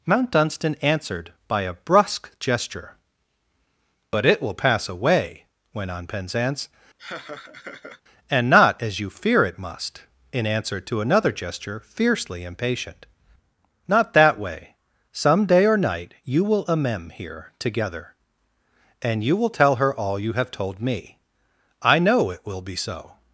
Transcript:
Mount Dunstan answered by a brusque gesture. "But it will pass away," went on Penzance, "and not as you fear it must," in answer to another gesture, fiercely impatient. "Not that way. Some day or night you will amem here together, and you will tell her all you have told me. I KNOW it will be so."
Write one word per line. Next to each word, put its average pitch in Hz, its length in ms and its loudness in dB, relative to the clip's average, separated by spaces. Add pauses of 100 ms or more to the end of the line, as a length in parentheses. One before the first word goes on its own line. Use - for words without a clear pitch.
Mount 240 260 2
Dunstan 156 500 2
answered 139 520 -2 (140)
by 104 140 0
a 92 120 -4
brusque - 680 2
gesture. - 580 -4 (1120)
"But 107 160 0
it 165 160 4
will 104 140 -4
pass 120 340 0
away," 101 560 0 (280)
went 95 180 -6
on 87 160 -8
Penzance, 117 640 -4 (1600)
"and 123 200 0
not 156 340 6
as 101 160 -6
you 101 100 -6
fear 208 360 2
it 87 140 -6
must," - 440 -12 (300)
in 120 120 -2
answer 107 360 -2
to 110 200 -4
another 156 300 2
gesture, 101 480 -10
fiercely 214 640 -2
impatient. 117 640 -6 (800)
"Not 220 260 2
that 156 260 8
way. 87 360 -8 (380)
Some 180 340 4
day 180 180 6
or 220 120 4
night 90 380 -2 (100)
you 143 180 0
will 208 240 0
amem 120 460 -2
here 80 460 -14
together, 101 560 -4 (840)
and 110 220 -2
you 143 140 2
will 226 140 0
tell 143 260 -2
her 135 180 -4
all 101 240 -6
you 107 140 -6
have 123 180 -6
told 95 300 -8
me. 117 400 -8 (600)
I 135 180 4
KNOW 185 320 2
it - 140 -12
will 95 160 -8
be 92 140 -10
so." - 400 -10 (180)